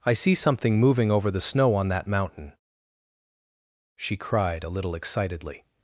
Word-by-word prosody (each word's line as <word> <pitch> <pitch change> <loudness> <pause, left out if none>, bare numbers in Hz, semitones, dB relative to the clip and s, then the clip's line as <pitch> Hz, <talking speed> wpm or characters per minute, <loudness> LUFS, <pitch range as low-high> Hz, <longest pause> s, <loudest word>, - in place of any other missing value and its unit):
"I 120 - +2
see 185 +12 +5
something 125 -10 +2
moving 125 -3 +3
over 105 0 +1
the 95 -1 -4
snow 130 0 +3
on 95 -1 -2
that 95 +2 -4
mountain!" 95 -7 -5 1.4
she - - -5
cried 90 -7 -3
a 80 - -9
little 90 -1 -6
excitedly. 90 +1 -4
100 Hz, 155 wpm, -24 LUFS, 95-120 Hz, 1.4 s, see